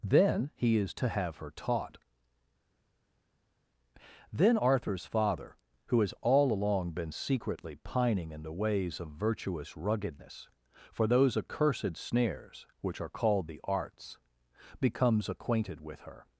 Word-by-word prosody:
Then 140 +5 +4
he 115 -2 +3
is 100 -4 -1
to - - 0
have - - -2
her - - -10
taught. - - -3 2.4
Then 220 +7 +6
Arthur's 125 - +2
father, 105 -9 -1 0.3
who 120 - +3
has 105 -3 +1
all 135 +1 +5
along 100 -4 0
been 80 -1 -5
secretly 130 - -3
pining 110 -10 -1
in 75 0 -10
the 80 0 -8
ways 95 -4 -1
of 80 -3 -8
virtuous 90 -4 -3
ruggedness 100 -1 -4 0.4
for 110 -1 +1
those 125 +2 +5
accursed 135 - 0
snares 120 -7 -2 0.2
which - - -4
are - - -5
called 100 -7 +1
the 80 -1 -11
Arts, 95 0 -5 0.6
becomes 120 -3 +2
acquainted 110 -7 -2
with 75 0 -12
her. - - -16
105 Hz, 130 wpm, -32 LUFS, 85-120 Hz, 2.4 s, Then